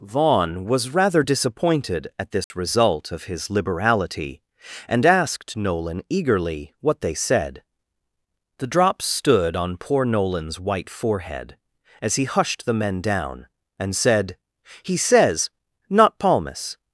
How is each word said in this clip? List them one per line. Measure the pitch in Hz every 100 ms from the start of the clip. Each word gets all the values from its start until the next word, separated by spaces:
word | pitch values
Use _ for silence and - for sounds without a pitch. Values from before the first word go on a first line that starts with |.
Vaughan | 101 127 160 117 85 90
was | 95 131 123
rather | 165 196 170
disappointed | 139 135 127 - 170 156 - 85 - -
at | 98
this | 101 - 90
result | 87 113 113 78 -
of | 82
his | - 85 -
liberality, | 101 92 85 110 113 85 - 71 65 _ _ - - -
and | 120
asked | 151 185 165 - - 110
Nolan | 98 85 82 87 -
eagerly | 185 147 98 85 78 71 _
what | 147 151
they | 90
said. | 76 - 120 73 67 _ _ _ _ _ _ _ _ _ _
The | 123
drops | 170 185 -
stood | - - 151 110 85 87
on | 90 90
poor | - 139 127
Nolan's | 110 95 90 78 78
white | 92 98 -
forehead, | - 117 101 80 69 62 - _ _ _ _
as | 113 -
he |
hushed | 131 196 175 -
the | -
men | 110 104 92
down, | 101 98 69 64 - _ _ _
and | 98
said: | 95 - 110 95 - _ _ _ -
"He | - 180
says, | - 247 139 80 - _ _ _ _
'Not | 196 220 _
Palmas.' | 196 131 73 - - - _